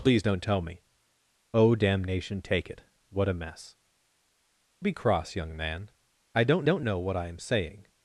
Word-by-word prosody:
Please 120 -5 +5
don't 100 -5 0
tell 100 -1 +1
me. 85 +1 -11 0.7
Oh, 115 +1 +7
damnation 95 -2 0
take - - -1
it, - - -14 0.3
what 100 0 0
a 95 - +2
mess!" 80 -2 -11 1.1
"Be - - +2
cross, - - 0
young 80 0 -7
man; 80 +6 -6 0.4
I 115 0 +4
don't 150 +2 +3
don't 155 0 +2
know 105 -4 0
what 95 +1 -3
I 85 -1 -4
am 85 0 -13
saying. - - -3
95 Hz, 170 wpm, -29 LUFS, 85-110 Hz, 1.1 s, Oh